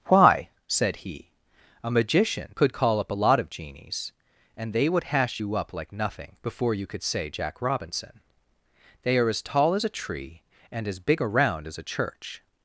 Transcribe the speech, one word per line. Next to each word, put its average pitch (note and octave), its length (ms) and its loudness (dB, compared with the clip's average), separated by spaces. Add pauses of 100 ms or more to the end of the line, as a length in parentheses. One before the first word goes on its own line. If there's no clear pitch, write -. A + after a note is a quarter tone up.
"Why," E3 440 6 (180)
said - 300 0
he, - 320 -12 (540)
"a A#2 80 -4
magician A#2+ 640 0
could C#3 180 4
call A2+ 260 2
up - 120 -4
a - 20 -2
lot G#2+ 260 4
of F2 120 -6
genies, - 600 -12 (440)
and A2+ 160 -6
they B2 160 2
would F3 160 2
hash C3 380 -2
you G#2 160 -4
up F#2+ 180 -4
like D#2+ 180 -8
nothing G2+ 500 -6
before A#2 320 -2
you G2 120 -4
could F2+ 160 -10
say D#2+ 280 -4
Jack D#2+ 320 -6
Robinson. - 580 -6 (840)
They B2+ 140 2
are A#2 120 4
as G#2+ 120 -4
tall D3+ 320 2
as G#3 120 -2
a G#3 40 -2
tree D2 520 -10 (280)
and A2+ 160 -6
as F#2+ 140 -4
big C#3+ 220 0
around G#2 440 0
as D#2 120 -10
a E2 40 -10
church." - 600 -8 (220)